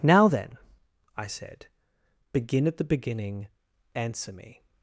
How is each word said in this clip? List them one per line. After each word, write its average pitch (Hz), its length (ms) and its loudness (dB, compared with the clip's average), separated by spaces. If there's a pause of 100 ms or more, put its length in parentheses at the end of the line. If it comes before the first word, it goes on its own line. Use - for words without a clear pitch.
Now 185 240 8
then, 135 320 0 (600)
I 107 100 -10
said, - 400 -16 (640)
begin 131 360 0
at 160 100 -2
the 160 80 -2
beginning 110 640 -4 (460)
answer 117 380 -6
me. 92 300 -20 (200)